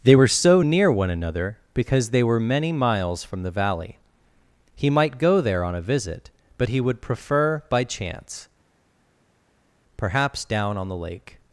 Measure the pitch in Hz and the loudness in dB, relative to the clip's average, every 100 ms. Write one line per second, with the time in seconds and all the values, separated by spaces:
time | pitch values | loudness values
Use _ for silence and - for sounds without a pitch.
0 | 127 135 131 - 175 185 156 170 202 104 | 8 8 8 4 4 6 4 2 2 2
1 | 92 85 85 85 92 107 _ 131 120 135 | 0 -2 -4 -4 -6 -8 _ -6 0 0
2 | 113 123 117 117 113 139 160 160 123 104 | 0 0 2 0 0 -2 -2 -2 0 0
3 | 90 87 - 95 92 90 98 85 85 - | -2 -6 -8 -8 -6 -2 -2 -4 -8 -18
4 | _ _ _ _ _ _ _ - 143 147 | _ _ _ _ _ _ _ -4 0 2
5 | 151 131 165 190 120 92 87 87 87 135 | 0 0 2 2 2 0 -2 -4 -4 -4
6 | 98 78 - _ _ - 123 131 123 120 | -4 -12 -16 _ _ -6 -4 -2 -2 -4
7 | - 120 - 147 151 156 - 180 165 - | -6 -8 -2 0 0 -4 -2 -2 -2 -6
8 | 90 - - - - _ _ _ _ _ | -8 -10 -16 -20 -20 _ _ _ _ _
9 | _ _ _ _ _ _ _ _ _ - | _ _ _ _ _ _ _ _ _ -8
10 | 98 120 139 - - 107 104 101 95 90 | -4 -2 -4 -6 -6 -4 -4 -6 -8 -8
11 | 85 87 - - _ | -10 -12 -18 -20 _